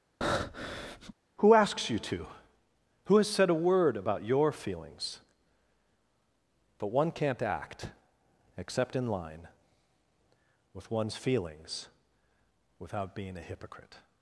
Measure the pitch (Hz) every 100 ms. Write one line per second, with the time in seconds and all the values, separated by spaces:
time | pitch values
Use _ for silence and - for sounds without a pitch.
0 | _ _ - - - - - - - -
1 | - - _ - 208 226 202 - - 107
2 | - 87 - - _ _ _ _ _ _
3 | - 208 202 - 185 160 175 185 165 107
4 | 101 95 104 131 151 - - 85 76 73
5 | - - _ _ _ _ _ _ _ _
6 | _ _ _ _ _ _ _ _ 104 123
7 | 160 - 147 120 110 82 - - - -
8 | _ _ _ _ _ - - - 123 135
9 | 120 98 82 80 85 _ _ _ _ _
10 | _ _ _ _ _ _ _ 98 - 113
11 | 107 - 143 127 85 78 82 - - _
12 | _ _ _ _ _ _ _ _ 92 107
13 | 95 107 95 92 80 98 - - - -
14 | _ _